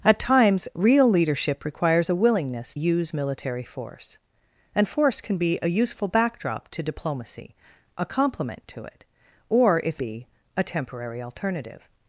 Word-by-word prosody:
At 220 Hz, -1 st, +7 dB
times, 220 Hz, -8 st, +4 dB
real 250 Hz, +9 st, +6 dB
leadership 150 Hz, -, +1 dB
requires 165 Hz, +3 st, +2 dB
a 180 Hz, -, +2 dB
willingness 175 Hz, -, +1 dB
use 170 Hz, +2 st, -1 dB
military 135 Hz, -3 st, -4 dB
force. -, -, -11 dB, 0.6 s
And 210 Hz, 0 st, +3 dB
force 290 Hz, 0 st, +2 dB
can 200 Hz, -3 st, -3 dB
be 175 Hz, -1 st, 0 dB
a 170 Hz, -, +1 dB
useful 215 Hz, +1 st, -1 dB
backdrop 230 Hz, +3 st, -1 dB
to 165 Hz, -, -6 dB
diplomacy, 150 Hz, -5 st, -7 dB, 0.4 s
a 180 Hz, -, -2 dB
complement 270 Hz, +7 st, -3 dB
to -, -, -11 dB
it, -, -, -17 dB, 0.4 s
or, 220 Hz, -7 st, +5 dB
if 160 Hz, -4 st, -4 dB
be, 120 Hz, -1 st, -8 dB, 0.3 s
a 190 Hz, -, +1 dB
temporary 125 Hz, -6 st, -6 dB
alternative. 130 Hz, -, -7 dB
170 Hz, 145 wpm, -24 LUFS, 140-215 Hz, 0.6 s, At